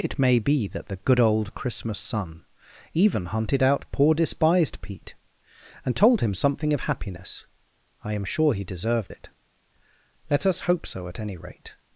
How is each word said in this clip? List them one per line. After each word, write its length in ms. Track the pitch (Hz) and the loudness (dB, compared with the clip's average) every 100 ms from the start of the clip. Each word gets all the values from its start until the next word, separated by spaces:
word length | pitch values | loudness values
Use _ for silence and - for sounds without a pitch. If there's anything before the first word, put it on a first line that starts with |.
It 140 | - - | -4 0
may 220 | 131 123 | 2 2
be 280 | 110 147 101 | 2 0 -2
that 200 | - - | -6 -6
the 80 | |
good 240 | 98 - 123 | -4 2 4
old 340 | 113 110 107 | 4 2 -2
Christmas 460 | - 123 - 117 104 | -6 0 0 0 2
sun 460 | - 110 87 80 _ _ - - - | 2 0 -6 -12 _ _ -20 -20 -6
even 360 | 156 202 123 90 | 2 2 2 -2
hunted 340 | 110 110 135 | -2 0 2
out 240 | 131 139 - | 2 0 -4
poor 240 | - 147 | 0 2
despised 640 | 156 160 - 160 180 156 - | 4 0 2 2 4 2 -2
Pete, 320 | - 95 - - _ _ _ - - - | -8 -10 -12 -20 _ _ _ -20 -20 -8
and 100 | - | -4
told 260 | 120 233 247 | 4 4 4
him 120 | 113 | 2
something 400 | 95 139 139 151 | 2 2 0 -2
of 80 | 147 | -2
happiness. 640 | - - 101 87 - - - _ _ _ _ _ | -2 -4 -4 -6 -8 -8 -10 _ _ _ _ _
I 120 | 104 | -6
am 100 | 104 | -4
sure 300 | 98 - 156 | -4 0 0
he 100 | 101 | 0
deserved 500 | 95 90 107 120 101 | -4 -4 -2 -2 -4
it. 180 | - - _ _ _ _ _ _ _ _ _ - | -14 -18 _ _ _ _ _ _ _ _ _ -4
Let 160 | 143 | 0
us 160 | 190 175 | 2 2
hope 240 | - 180 | 2 0
so 220 | - 95 90 | 0 -4 -6
at 120 | - | -6
any 160 | 104 | -8
rate. 420 | 90 85 - - - _ | -8 -12 -14 -20 -20 _